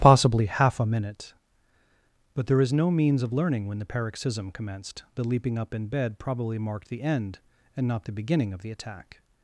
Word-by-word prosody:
"Possibly 130 -5 +9
half 130 +3 +4
a 120 - +3
minute. 105 -2 -4 1.0
But 130 - -3
there 135 -1 +5
is 135 0 +4
no 160 +4 +4
means 150 -6 +4
of 125 0 -2
learning 135 - +1
when 105 +1 -5
the 105 - -7
paroxysm 110 -1 -4
commenced. 100 -1 -10
The 125 -3 -2
leaping 125 -1 -1
up 110 +2 -6
in 110 -1 -5
bed 120 -4 -2
probably 115 0 -3
marked 105 -2 -6
the 120 0 -8
end 120 - -2 0.4
and 130 -2 0
not 115 -4 -2
the 115 - -7
beginning 110 - 0
of 90 - -12
the 110 - -9
attack." 110 - -13
115 Hz, 195 wpm, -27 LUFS, 105-135 Hz, 1.0 s, Possibly